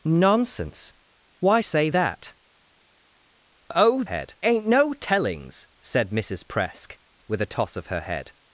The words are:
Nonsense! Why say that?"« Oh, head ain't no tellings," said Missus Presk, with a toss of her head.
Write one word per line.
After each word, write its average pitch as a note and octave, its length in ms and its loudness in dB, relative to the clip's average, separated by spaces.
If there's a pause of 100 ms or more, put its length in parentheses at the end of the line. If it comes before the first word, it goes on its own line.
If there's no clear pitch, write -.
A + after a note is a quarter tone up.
Nonsense! F#3 880 2 (460)
Why G#3 220 2
say D#3 300 0
that?"« D#3 460 -2 (1400)
Oh, A#3 280 4
head D#2+ 400 -6
ain't A3 240 2
no C#4 260 4
tellings," F#2 760 -2 (120)
said G#2+ 300 0
Missus G#2+ 320 -2
Presk, - 540 -4 (320)
with G#2 120 -2
a G#2 60 0
toss - 300 -2
of F2+ 100 -10
her F2 140 -4
head. D#2+ 320 -8 (220)